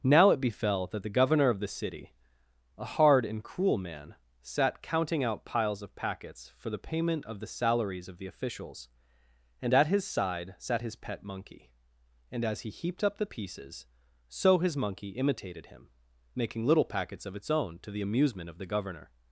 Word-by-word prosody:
Now 155 +9 +9
it 135 - +2
befell 105 -6 0
that 105 -3 -6
the 110 - -4
Governor 130 +5 +5
of 110 -5 +1
the 105 - -3
City, - - -7 0.6
a - - -7
hard 145 -5 +6
and 110 0 -5
cruel 190 +9 +1
man, 80 -6 -9 0.3
sat - - 0
counting 160 -3 0
out 110 -3 -3
piles 105 -3 -1
of 100 - -13
packets - - -6
for - - -7
the - - -5
payment 165 -1 -2
of 110 -2 -9
the 110 - -7
salaries 110 -7 0
of 95 -2 -13
the 95 - -9
officials - - -8 0.7
and 120 - -1
at 145 +4 +8
his 200 +3 +2
side 90 - -2
sat 120 -2 -2
his 115 -2 -6
pet 105 - -9
monkey, 95 -11 -13 0.6
and 120 - -2
as 110 -2 -2
he 110 - -7
heaped 175 - -6
up 205 0 +2
the 210 - 0
pieces, 85 - -10 0.4
so 185 - +5
his 175 -4 +1
monkey 100 -6 -3
imitated 110 -6 -2
him, - - -21 0.5
making 115 -1 -2
little 155 +4 +6
packets - - -5
of 95 - -7
its 105 +7 -10
own 105 - 0
to - - -12
the 105 0 -5
amusement 105 - +1
of 85 +1 -14
the 95 - -8
Governor. 95 -5 -4
110 Hz, 190 wpm, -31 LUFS, 95-145 Hz, 0.7 s, Now